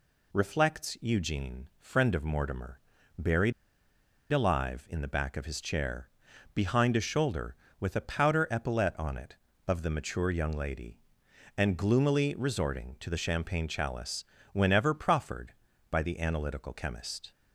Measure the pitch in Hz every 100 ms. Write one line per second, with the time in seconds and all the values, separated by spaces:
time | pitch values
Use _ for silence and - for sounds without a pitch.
0 | _ _ _ 101 98 156 156 156 - -
1 | 117 113 80 73 65 62 65 _ - 131
2 | 127 87 76 76 71 64 62 64 _ _
3 | _ - 80 82 107 - _ _ _ _
4 | _ _ _ 147 104 73 65 64 - 82
5 | 71 73 69 - 69 73 - 80 67 60
6 | - _ _ - - - 95 120 120 117
7 | - 151 156 78 58 - _ _ 98 113
8 | - - 147 156 160 117 123 113 90 -
9 | 78 64 65 - _ _ - 87 80 78
10 | - - 90 85 76 73 71 65 57 -
11 | _ _ _ - - - 101 90 101 123
12 | 143 143 143 - 135 - 73 65 62 65
13 | - 82 - 82 80 82 80 - 71 62
14 | 60 - - _ - 98 95 98 139 151
15 | - 156 - 62 60 - _ _ _ 80
16 | 78 82 82 80 73 69 67 - 73 57
17 | - - - _ _